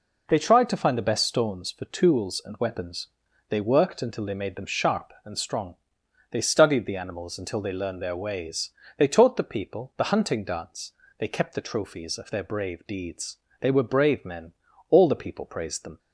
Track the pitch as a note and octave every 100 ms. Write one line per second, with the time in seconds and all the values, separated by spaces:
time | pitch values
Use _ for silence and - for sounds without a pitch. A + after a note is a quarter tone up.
0 | _ _ - D#3 - A#3 A#3+ F#3 D3+ A#2+
1 | G2+ G#2+ - - A2 F#2 F#2 - - -
2 | F3+ C3+ F#2+ - - A2 A#2 - E2+ E2
3 | - _ _ _ _ G#2+ G#2 C#3 F#3 -
4 | B2 A2 G2+ G2 G2 F#2 - - E3 A2
5 | - - G#2+ G2+ - B2 F#2 - _ _
6 | _ _ _ A#2+ - - D#3 C3+ F#2+ F#2+
7 | F2+ F2 F2 - F2+ A2+ G2 F#2 G2 F#2
8 | F#2 F2 G#2 G2 D#2+ - - _ - -
9 | C#3+ - A#3+ - - A2+ F2+ G#2 B2+ -
10 | - G#3 G3 A#2+ G2 E2+ E2 - - _
11 | _ _ A2 - - - - A2+ F#2+ F2+
12 | E2 - - G#2 - G#2 F#2+ E2+ - G2
13 | F2 - - - _ _ B2+ C#3 A#2 C3
14 | D3+ B2 F#2 F2 E2 _ _ _ _ E3
15 | F3 A#2+ F#2 - - - D#2+ - - D2+
16 | _